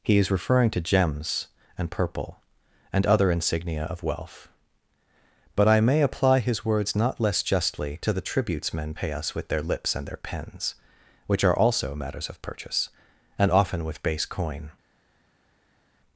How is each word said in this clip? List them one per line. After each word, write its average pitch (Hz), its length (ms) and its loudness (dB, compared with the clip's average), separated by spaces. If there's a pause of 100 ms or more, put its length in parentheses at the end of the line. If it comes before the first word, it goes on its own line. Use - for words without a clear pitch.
"He 107 140 4
is 101 140 4
referring 120 400 2
to 90 100 -2
gems, 82 640 0 (300)
and 87 140 -2
purple, - 500 -4 (500)
and 95 140 2
other 98 240 6
insignia 85 540 0
of 82 200 -6
wealth; - 440 -6 (1080)
but 104 120 4
I 110 120 6
may 131 220 4
apply 131 380 4
his 113 260 -2
words 107 300 0
not 113 260 0
less 104 220 0
justly 78 580 -2
to 110 100 0
the 92 100 -2
tributes - 520 -4
men 78 200 -4
pay 78 200 -4
us 76 240 -6
with 80 140 -6
their 78 120 0
lips - 340 -4
and 71 120 -4
their - 100 -8
pens, - 580 -8 (520)
which 101 160 2
are 92 120 4
also 98 400 0
matters 71 340 -6
of - 120 -14
purchase, - 480 -6 (480)
and 98 140 4
often 92 320 2
with 80 200 -6
base 78 220 -2
coin. 76 460 -6 (1400)